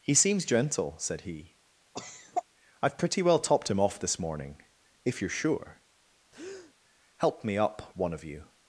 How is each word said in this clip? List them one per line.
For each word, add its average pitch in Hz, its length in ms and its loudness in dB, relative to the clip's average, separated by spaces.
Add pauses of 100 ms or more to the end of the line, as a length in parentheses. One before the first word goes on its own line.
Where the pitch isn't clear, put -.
"He 143 140 2
seems 196 300 4
gentle," 117 520 2
said - 240 -6
he. 80 360 -12 (1200)
"I've - 160 0
pretty 170 240 0
well 170 180 6
topped - 300 2
him 98 80 2
off 98 220 2
this - 180 -2
morning. 76 440 -6 (420)
If 123 160 -2
you're 98 100 -2
sure" - 520 -4 (1400)
"Help - 260 0
me 101 140 -2
up, - 380 -2
one 87 180 -2
of 78 100 -12
you?" 78 260 -14 (180)